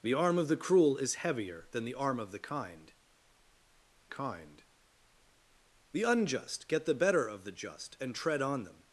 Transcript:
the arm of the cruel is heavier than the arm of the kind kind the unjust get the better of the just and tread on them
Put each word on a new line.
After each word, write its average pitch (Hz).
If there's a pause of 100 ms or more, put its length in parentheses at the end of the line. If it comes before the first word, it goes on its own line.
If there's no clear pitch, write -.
the 117
arm 175
of 165
the 151
cruel 156
is 131
heavier 101
than 117
the 123
arm 131
of 101
the 101
kind 87 (1160)
kind 85 (1300)
the 196
unjust 220
get 156
the 156
better 165
of 101
the 101
just -
and 127
tread 147
on 135
them -